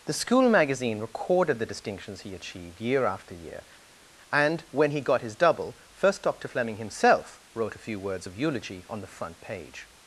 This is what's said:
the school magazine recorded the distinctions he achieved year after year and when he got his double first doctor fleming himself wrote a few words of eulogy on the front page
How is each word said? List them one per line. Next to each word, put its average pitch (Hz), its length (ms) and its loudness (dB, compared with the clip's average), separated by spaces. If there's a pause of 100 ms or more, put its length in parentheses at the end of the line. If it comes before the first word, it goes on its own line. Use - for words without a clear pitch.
the 151 80 -4
school 254 360 4
magazine 135 480 4
recorded 156 640 0
the 110 60 0
distinctions 101 560 -10
he 101 120 -12
achieved 87 480 -14
year 123 240 0
after 95 300 -6
year 82 300 -14 (680)
and 151 400 2
when 147 180 4
he 147 100 -4
got 127 220 2
his 113 140 -8
double 123 420 2 (140)
first - 320 2
doctor 139 240 -4
fleming 117 320 -4
himself 110 640 2 (120)
wrote 113 220 -2
a - 80 -18
few 107 160 -6
words 92 260 -6
of 90 120 -14
eulogy 110 520 -4
on 110 140 -8
the 95 60 -12
front - 320 -12
page 82 500 -12 (160)